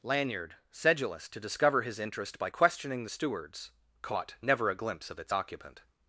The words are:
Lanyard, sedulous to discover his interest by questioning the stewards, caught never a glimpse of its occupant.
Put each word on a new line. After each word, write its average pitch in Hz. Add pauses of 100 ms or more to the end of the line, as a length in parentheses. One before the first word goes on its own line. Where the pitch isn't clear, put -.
Lanyard, 117 (160)
sedulous 135
to -
discover 127
his 110
interest 107
by 92
questioning 135
the 107
stewards, 90 (320)
caught -
never 117
a 95
glimpse 107
of 82
its 85
occupant. 92 (260)